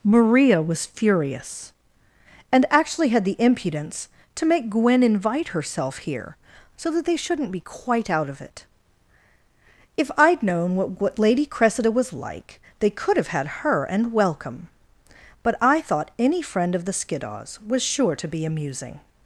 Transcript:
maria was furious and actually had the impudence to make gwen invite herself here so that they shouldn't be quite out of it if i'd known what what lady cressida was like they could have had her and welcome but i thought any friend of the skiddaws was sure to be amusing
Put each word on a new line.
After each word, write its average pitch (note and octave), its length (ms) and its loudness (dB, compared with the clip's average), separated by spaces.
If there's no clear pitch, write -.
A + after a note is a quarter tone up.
maria A#3 600 6
was D#3+ 240 -4
furious D#3 840 -2
and C4 200 6
actually D#4 380 2
had A3 140 2
the F#3 140 0
impudence E3 720 0
to - 140 -2
make D#4+ 220 2
gwen A#3+ 340 4
invite A3 460 0
herself D3 500 -6
here B2 380 -8
so - 140 -6
that D#4+ 160 -2
they E4+ 120 0
shouldn't D4 340 -4
be F#3 80 -6
quite - 500 -4
out D#3 180 0
of C3+ 140 -12
it - 240 -18
if D4 200 -2
i'd D#4+ 240 6
known F3+ 340 0
what F#3 240 -2
what G3 200 -2
lady A#3+ 260 4
cressida A3+ 460 2
was A#3+ 220 -2
like - 460 -14
they G#3 100 2
could F#4+ 260 0
have F#3 120 0
had D3 340 -6
her G#3+ 220 0
and A3+ 280 -2
welcome F3 580 -2
but A3+ 180 0
i C#4+ 200 4
thought D#3 360 -4
any D4+ 240 2
friend F3+ 320 -2
of F3 120 -4
the F#3+ 80 -4
skiddaws A2+ 680 -8
was A#3+ 220 -2
sure G#3 320 0
to - 120 -10
be D#3 160 -6
amusing D3 580 -6